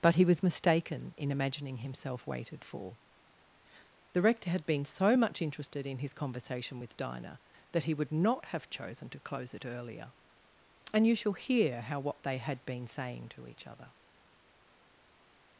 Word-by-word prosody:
But 170 0 +8
he 185 +2 +9
was 175 -2 +5
mistaken 170 -2 +3
in 140 -2 -2
imagining 135 -1 -1
himself 130 0 -6
waited 60 -4 -7
for. - - -10 1.2
The 180 - +4
rector 220 -2 +4
had 175 -2 0
been 150 -3 +2
so 195 - +5
much 235 -4 +4
interested 145 -2 -4
in 135 -2 -5
his 145 +1 -5
conversation 125 -2 -5
with 120 -2 -12
Dinah 60 -1 -7 0.3
that 170 - +2
he 160 - +1
would 150 -1 -2
not 205 +11 +3
have - - -6
chosen - - -8
to - - -12
close 125 - -7
it - - -11
earlier; 120 -2 -9 0.8
and 215 +1 +7
you 230 +1 +7
shall 210 -1 +1
hear 190 - +2
how 140 +5 -4
what 145 +1 -4
they 135 -1 -1
had 130 0 -5
been 125 -1 -6
saying - - -6
to - - -15
each - - -15
other. - - -16
140 Hz, 170 wpm, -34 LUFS, 125-170 Hz, 1.2 s, he